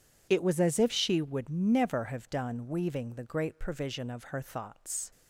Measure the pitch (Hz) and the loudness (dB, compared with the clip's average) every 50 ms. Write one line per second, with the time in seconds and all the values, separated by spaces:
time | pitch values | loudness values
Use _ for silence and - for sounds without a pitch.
0 | _ _ _ _ _ _ 190 165 165 185 165 160 175 170 151 - 226 233 - - | _ _ _ _ _ _ 2 4 4 2 4 4 4 4 6 4 2 4 4 0
1 | - - 185 160 151 139 139 135 123 - 151 175 185 208 233 262 254 190 - 123 | 2 2 2 2 2 0 -4 -4 -4 -2 -2 0 4 4 6 6 4 2 2 -2
2 | 113 120 131 120 - _ - 135 127 123 117 120 117 123 151 175 175 175 143 139 | -2 -2 -6 -8 -6 _ -4 -2 -2 -2 -4 -6 -6 -4 -2 -2 -2 0 -2 -4
3 | 120 117 117 123 120 - - 156 160 160 - _ - - 151 135 143 135 - - | -6 -6 -8 -10 -10 -4 -2 -2 -2 -2 -4 _ -6 -6 -4 -4 -4 -4 -4 -6
4 | 123 120 123 120 - - - 135 131 - - 123 107 107 - - _ - - - | -6 -6 -8 -8 -10 -8 -8 -8 -8 -6 -8 -8 -8 -8 -14 -18 _ -8 -6 -6
5 | - - - _ _ | -8 -8 -14 _ _